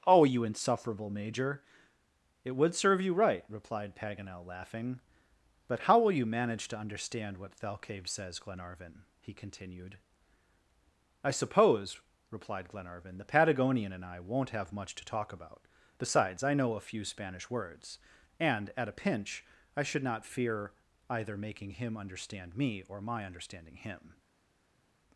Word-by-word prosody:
"Oh, 185 Hz, -3 st, +12 dB
you 125 Hz, -4 st, +5 dB
insufferable 115 Hz, -1 st, -2 dB
Major; 125 Hz, +8 st, -3 dB, 0.8 s
it 130 Hz, 0 st, -5 dB
would 155 Hz, +5 st, +5 dB
serve 190 Hz, +3 st, +6 dB
you 190 Hz, -1 st, +2 dB
right," 215 Hz, +5 st, +4 dB
replied 105 Hz, -2 st, -8 dB
Paganel, 100 Hz, -4 st, -9 dB
laughing. 115 Hz, +8 st, -8 dB, 0.7 s
"But -, -, -2 dB
how -, -, +9 dB
will 220 Hz, -3 st, +6 dB
you 135 Hz, -9 st, +2 dB
manage 115 Hz, -1 st, -1 dB
to 115 Hz, -, -6 dB
understand 105 Hz, -1 st, -6 dB
what 95 Hz, -1 st, -14 dB
Thalcave 100 Hz, -2 st, -9 dB
says, 90 Hz, -2 st, -5 dB
Glenarvan?" 90 Hz, -3 st, -14 dB
he -, -, -14 dB
continued. 95 Hz, -1 st, -14 dB, 1.2 s
"I -, -, +2 dB
suppose," -, -, +5 dB, 0.3 s
replied 95 Hz, -3 st, -8 dB
Glenarvan, 90 Hz, -1 st, -13 dB
"the 100 Hz, -, -15 dB
Patagonian 130 Hz, -8 st, +5 dB
and 90 Hz, -1 st, -11 dB
I 90 Hz, 0 st, -11 dB
won't 125 Hz, +9 st, -2 dB
have 105 Hz, -4 st, -5 dB
much 100 Hz, -4 st, -8 dB
to -, -, -11 dB
talk -, -, -4 dB
about; -, -, -17 dB, 0.3 s
besides, 95 Hz, -1 st, +3 dB
I 140 Hz, +1 st, +3 dB
know 125 Hz, -6 st, +2 dB
a 105 Hz, -, -11 dB
few 110 Hz, -2 st, -6 dB
Spanish 95 Hz, -1 st, -8 dB
words, 110 Hz, -9 st, -7 dB, 0.4 s
and, 125 Hz, -11 st, +1 dB
at 120 Hz, -3 st, -1 dB
a -, -, -10 dB
pinch, 110 Hz, -, -2 dB, 0.3 s
I 145 Hz, -, +2 dB
should 145 Hz, 0 st, -1 dB
not 115 Hz, -4 st, -2 dB
fear 110 Hz, -5 st, -3 dB, 0.4 s
either 110 Hz, -3 st, -3 dB
making 100 Hz, -1 st, -9 dB
him 115 Hz, +1 st, -6 dB
understand 95 Hz, -1 st, -10 dB
me, 120 Hz, -9 st, -1 dB
or 100 Hz, +1 st, -12 dB
my 115 Hz, -1 st, -4 dB
understanding 85 Hz, -2 st, -14 dB
him." -, -, -13 dB
105 Hz, 150 wpm, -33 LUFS, 95-125 Hz, 1.2 s, Oh